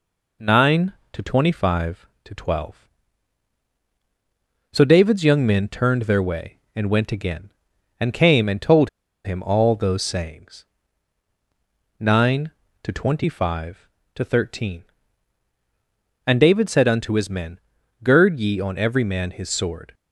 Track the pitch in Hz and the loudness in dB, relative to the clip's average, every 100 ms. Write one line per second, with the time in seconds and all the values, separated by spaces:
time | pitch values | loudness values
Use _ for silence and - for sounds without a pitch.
0 | _ _ _ _ 107 113 139 160 185 - | _ _ _ _ 2 4 4 2 -2 -6
1 | _ - - 127 160 - 95 87 85 85 | _ -14 -2 0 0 0 0 0 -4 -8
2 | _ _ - 107 - 78 - - _ _ | _ _ -20 -10 -4 -4 -6 -16 _ _
3 | _ _ _ _ _ _ _ _ _ _ | _ _ _ _ _ _ _ _ _ _
4 | _ _ _ _ _ _ _ - 135 165 | _ _ _ _ _ _ _ 2 6 6
5 | 202 202 156 147 120 101 101 - 123 127 | 6 2 2 2 2 0 -2 -2 -2 0
6 | 107 101 92 85 - _ _ 113 101 107 | 0 0 0 -6 -10 _ _ -6 -2 -2
7 | 110 104 95 85 101 _ _ _ _ _ | -2 -6 -6 -8 -14 _ _ _ _ _
8 | 120 - 170 135 104 98 - 160 135 _ | -6 0 2 4 0 -4 2 4 4 _
9 | _ _ - 90 95 104 113 110 98 92 | _ _ -10 -8 -2 0 2 0 -2 -4
10 | - 92 82 80 90 - _ _ _ _ | -6 -8 -8 -14 -20 -20 _ _ _ _
11 | _ _ _ _ _ _ _ _ _ _ | _ _ _ _ _ _ _ _ _ _
12 | 107 110 120 135 156 _ _ _ - 98 | 2 2 2 -2 -6 _ _ _ -10 -4
13 | 127 147 175 - 87 82 80 95 _ _ | -4 -2 -4 -2 -4 -4 -8 -14 _ _
14 | _ - 127 120 110 - 107 85 _ _ | _ -10 -2 -2 -2 -8 -10 -10 _ _
15 | _ _ _ _ _ _ _ _ _ _ | _ _ _ _ _ _ _ _ _ _
16 | _ _ - 123 151 196 214 - 120 117 | _ _ -2 4 4 4 0 2 2 0
17 | - 107 98 92 82 87 _ _ _ _ | 0 -2 -2 -8 -8 -14 _ _ _ _
18 | 120 143 196 147 104 101 98 90 110 127 | 2 4 4 2 -2 -2 -4 -2 -2 0
19 | 110 92 90 90 92 - 92 82 - _ | -2 -2 -6 -8 -8 -4 -6 -6 -16 _
20 | _ | _